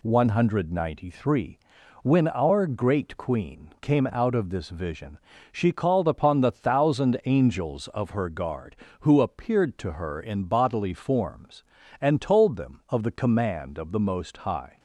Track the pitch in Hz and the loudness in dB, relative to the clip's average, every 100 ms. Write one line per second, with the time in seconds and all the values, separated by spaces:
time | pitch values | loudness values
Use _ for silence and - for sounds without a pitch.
0 | 113 120 120 107 117 104 82 87 82 76 | 2 4 4 4 2 2 -2 -4 -4 -8
1 | 92 - 139 147 87 - _ - - - | -14 -8 -2 -2 -2 -12 _ -20 -20 -6
2 | 123 175 156 123 147 208 180 120 123 147 | 2 2 2 0 2 2 0 0 0 0
3 | - - - 120 78 78 76 - - 143 | -2 -10 -4 -2 -4 -12 -20 -12 0 2
4 | 131 120 123 120 95 92 85 85 90 82 | 2 0 0 0 -2 -6 -6 -8 -8 -8
5 | 69 73 _ - - - 175 - 170 185 | -14 -18 _ -20 -18 -2 -2 0 0 2
6 | 160 - 147 147 127 - 123 131 156 127 | 2 2 2 4 2 0 0 2 2 2
7 | 135 120 - 135 127 92 80 71 - 104 | 0 0 0 4 4 2 -8 -10 -10 -8
8 | 104 104 90 80 85 69 - - - - | -6 -4 -6 -4 -6 -6 -12 -20 -20 -2
9 | 139 147 117 - - 214 170 - 98 76 | 4 6 4 -2 -2 0 0 -2 -8 -6
10 | 80 73 110 101 90 113 127 113 98 87 | -8 -8 -6 -6 0 0 2 0 -4 -6
11 | - 131 87 - - - _ _ - - | -2 -2 -2 -8 -20 -20 _ _ -20 -4
12 | 139 147 - 208 220 110 67 69 _ 123 | 0 0 2 4 4 0 -10 -14 _ -2
13 | 110 - 120 113 117 82 69 71 80 107 | -2 -2 2 2 0 -4 -8 -10 -6 -2
14 | 98 92 87 - 104 78 65 _ | -2 -2 -8 -10 -6 -6 -8 _